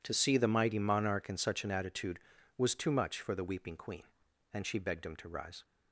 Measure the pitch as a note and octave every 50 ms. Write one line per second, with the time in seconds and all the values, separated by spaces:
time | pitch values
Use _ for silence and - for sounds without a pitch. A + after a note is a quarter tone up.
0 | - - A#2+ - - C#3+ C3+ B2+ A#2 G#2+ A2 A2+ A2+ A2+ A2 G#2+ G2+ G#2 G#2 G#2
1 | G#2+ G#2+ G2+ G2+ - - G2 F2 - A2 G2+ - - G#2 G2 F#2+ F#2+ F#2 _ -
2 | - F#2+ E2+ - - - - - - _ _ - B2+ A#2 - - - D#3+ D3 C3
3 | G2+ D#2+ - - - - G2 F2+ F#2 F2+ F#2+ F2+ _ F2 E2 - - - F#2+ -
4 | - _ _ _ _ _ _ _ _ _ - G#2 G2 - - G#2+ F2 F#2+ F2 E2
5 | - F2 D#2 - - E2+ E2 D2+ D2 E2+ F2+ - - _ _ _ _ _